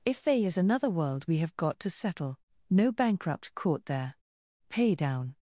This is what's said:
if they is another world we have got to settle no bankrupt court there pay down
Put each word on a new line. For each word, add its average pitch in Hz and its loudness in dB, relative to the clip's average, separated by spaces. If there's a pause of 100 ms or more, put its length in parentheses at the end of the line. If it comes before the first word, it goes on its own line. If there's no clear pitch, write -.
if - -2
they 254 4
is 180 0
another 226 2
world 143 -2
we 165 2
have 160 -2
got 156 -2
to - -6
settle 147 -4 (340)
no 208 6
bankrupt 220 -2
court - -2
there 131 -4 (520)
pay 226 2
down 131 -2 (200)